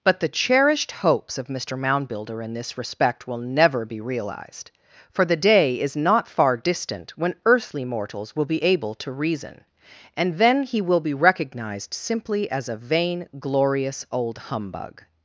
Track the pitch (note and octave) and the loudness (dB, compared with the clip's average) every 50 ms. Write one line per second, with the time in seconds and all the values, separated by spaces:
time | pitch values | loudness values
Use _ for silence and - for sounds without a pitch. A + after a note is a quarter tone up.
0 | _ G3 F#3 - - D#3 - - - - B3+ C4 C#4 D4 D4+ D4 - - - - | _ 2 2 2 -2 -4 -2 -4 0 4 4 6 6 4 2 2 -2 -8 -8 0
1 | - E3+ C#3 G#2+ _ - - C#3 B2 - C3+ B2+ - - C3 C3 C3+ C3+ C#3 C#3+ | 2 2 2 2 _ -8 -8 -8 -6 -6 -6 -8 -6 -6 -6 -2 0 0 0 0
2 | C#3 B2+ A#2 G#2 G#2+ A2+ A2+ A2+ A2+ A2 A2+ A#2 A#2 - - - A#2+ - - _ | 0 -4 -6 -8 -6 -8 -8 -8 -6 -6 -6 -6 -8 -8 -8 -8 -8 -8 0 _
3 | C#3+ B2 A#2+ _ - - B2 A#2+ A#2+ B2 C3 C#3+ E3 E3 C3+ B2 A2+ A2 A2+ G#2+ | 2 2 2 _ -8 -8 -6 -6 -6 -2 4 6 6 6 6 0 -4 -4 -8 -8
4 | G#2+ B2 C3 A#2 G#2 G2+ - - - - - - - - _ _ _ _ _ - | -6 -4 -4 -4 -4 -6 -8 -10 -12 -16 -18 -20 -20 -20 _ _ _ _ _ -20
5 | - _ _ - F#3 E3 E3+ D#3 D#3+ G3+ A3 G3 D#3+ C3 B2+ G2 B2+ C#3 - D3+ | -20 _ _ 0 2 2 2 2 4 6 6 6 6 4 2 0 -2 -2 -2 0
6 | D3+ F3 G#3 A#3 - - - - D3+ C3+ B2+ A#2 _ F3 F3 - - - G#2+ F2+ | 2 4 2 2 2 -2 2 4 4 4 4 2 _ -2 -2 -2 -4 -8 -8 -10
7 | E2 - - - D#3+ F3+ - _ _ A3+ A#3+ A#3+ - - - D3 B2+ B2 B2 A2 | -10 -16 -8 -4 -4 -4 -4 _ _ 4 4 4 2 -6 -8 -6 -6 -4 -4 -6
8 | G#2 - - G2+ G#2+ - - D3+ D3 C#3 D#3+ D#3+ - F3+ F#3+ E3 A#2 G#2+ A2 _ | -6 -6 -8 -10 -10 -6 -4 -4 -2 0 0 0 2 2 2 2 0 -6 -6 _
9 | - C#3+ B2+ C3+ D3+ E3 E3 C#3 - D2+ - - _ _ _ _ _ - - - | -10 -10 -6 -4 -2 -2 -2 -4 -6 -14 -16 -20 _ _ _ _ _ -20 -20 -20
10 | - - _ - F3 F#3 D#3+ D#3+ A3 A#3+ B3+ C#4+ C4+ B3 - G#3+ F#3+ E3+ F3+ E3+ | -20 -12 _ -2 -2 -2 2 4 4 6 6 4 0 0 -2 -2 2 4 2 2
11 | D3+ D#3 C#3+ C3+ D#3 F3+ F#3 - D#3 C3 - B2 A2+ G#2+ G2+ G2+ - - - - | 4 0 0 4 4 4 4 4 -6 -6 -6 -8 -8 -6 -8 -8 -10 -10 -12 -12
12 | - - A3+ A3+ - - G#3 G#3 G#3 - - C#3 B2 B2 A2+ G#2+ A#2+ A#2+ D#3 E3 | -6 -4 -4 -4 -4 -4 -4 -4 -2 -2 -4 -4 -4 -6 -8 -8 -4 -2 0 0
13 | F3 F3 F3 F3 F3 _ - C#3+ C3 C#3 C3+ C#3 C#3 C#3 C#3 C3+ C3+ C3+ C#3 - | 0 0 -2 -6 -8 _ -14 -10 -6 -2 2 2 2 2 2 0 -2 -4 -6 -10
14 | - _ - B2+ A#2+ A#2 A2 - - - C#3 A2 G#2 F#2+ F2+ F2 - - - - | -12 _ -4 -4 -4 -4 -6 -10 -8 -6 -6 -6 -6 -8 -10 -10 -12 -12 -14 -20
15 | - _ _ _ | -20 _ _ _